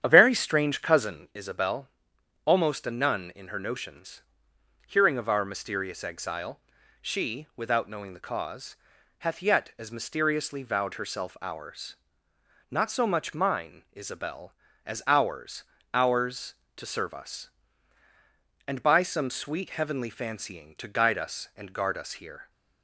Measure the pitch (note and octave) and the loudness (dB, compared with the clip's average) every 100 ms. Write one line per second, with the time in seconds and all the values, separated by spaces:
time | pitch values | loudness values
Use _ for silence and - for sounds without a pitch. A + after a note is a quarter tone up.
0 | C3 E3 A#3+ A#3+ - D3+ D3 C#3 - D#3 | 12 10 10 6 2 2 2 0 4 4
1 | G#2+ D#2 - G2+ F#2+ F#2 F#2+ A#2+ C#3 _ | 4 -8 -14 -10 -8 0 0 0 -8 _
2 | _ _ _ _ - F#3 D#3+ C#3 B2 A#2 | _ _ _ _ 4 6 4 0 -6 0
3 | C#3+ G#2 F2 F#2+ F2+ G2+ G2 B2 - F2 | 0 0 -6 -14 -10 -6 -4 -6 -8 -14
4 | F#2 - _ _ _ _ _ _ _ G3+ | -20 -20 _ _ _ _ _ _ _ 4
5 | G3 C3 G#2+ G#2 G2 G2 - G2+ F#2+ E2+ | 4 4 2 2 2 -4 -4 -2 -2 -6
6 | F2+ E2+ - E2+ F2+ D3 _ _ _ _ | -8 -6 -6 -4 -6 -10 _ _ _ _
7 | - G#3 C#3+ A#2 D3+ - A#2 A#2 G2 G#2 | -6 -4 -4 -6 -12 -10 0 0 0 -10
8 | G2+ F2+ - A#2 D#2+ A2 - - _ _ | -10 -12 -6 -6 -4 -8 -14 -18 _ _
9 | _ _ E3+ D#3+ F#3+ E3+ - - A2 A2+ | _ _ -6 -2 2 2 0 -14 -10 -10
10 | - D#3 D#3 D3+ - C#3+ B2 G#2 G2 - | -6 0 0 0 -4 -8 -2 -2 -2 -4
11 | G2+ - F#2 - F#2 D#2 D2+ - - - | -8 -6 -8 -8 -8 -8 -12 -14 -16 -18
12 | _ _ _ _ _ _ _ C#3 G#3+ - | _ _ _ _ _ _ _ -2 -2 0
13 | A3+ E3+ - D3 F#3+ A#2 E2 E2+ _ - | 2 0 -2 -2 0 0 -6 -18 _ -14
14 | G2+ E2+ F2 C#2 F2+ _ _ _ - A2 | -10 -6 -8 -8 -16 _ _ _ -10 -4
15 | - D3 G#2+ C#2 - - - _ _ B2 | 4 4 4 -2 -12 -16 -16 _ _ 2
16 | B2+ B2 B2 B2+ - _ _ - - - | 4 4 0 -6 -14 _ _ -14 -8 -4
17 | F2+ C#2+ - - - _ _ _ _ _ | -4 -6 -12 -14 -14 _ _ _ _ _
18 | _ _ _ _ _ _ - C3+ D3+ E3 | _ _ _ _ _ _ -8 0 4 4
19 | F3+ E3 C3 - - D#3+ - - D3+ C#3 | 4 -2 -2 -4 -6 -6 -6 -4 -2 -2
20 | A#2+ - A#2 G#2+ - F2 D2+ - G#2+ A2 | -4 -6 -8 -6 -10 -12 -16 -14 -6 4
21 | A#2 F#2+ D#2+ - - - G2+ F#2+ G2 F2+ | 4 4 -4 -8 -12 -14 -10 -2 -2 -2
22 | D#2 - E2 D2 - _ _ _ | -8 -12 -14 -16 -20 _ _ _